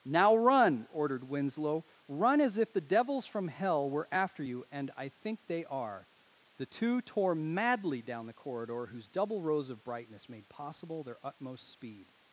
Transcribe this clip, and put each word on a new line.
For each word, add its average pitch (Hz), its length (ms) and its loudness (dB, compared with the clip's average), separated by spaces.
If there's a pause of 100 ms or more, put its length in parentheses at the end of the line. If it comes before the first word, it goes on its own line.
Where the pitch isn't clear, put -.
"Now 180 320 6
run!" 226 560 6
ordered 139 380 -2
Winslow. 147 560 -2 (220)
"Run 226 340 4
as 226 160 2
if 220 160 0
the 196 80 2
devils 247 460 2
from 190 220 -4
hell 147 400 0
were 147 220 -2
after 185 320 -2
you 127 300 -6
and 139 260 -6
I 135 120 -8
think - 380 -8
they 165 180 -4
are!" 110 440 -8 (480)
The 135 100 -6
two 240 340 -2
tore 190 340 0
madly 170 680 -2
down 117 240 -8
the 117 60 -12
corridor 120 540 -6
whose 110 220 -16
double 202 340 -2
rows 151 280 0
of 110 140 -12
brightness 117 440 -12
made 110 200 -16
possible 156 540 -12
their 123 220 -14
utmost 131 440 -12
speed. 104 440 -18 (200)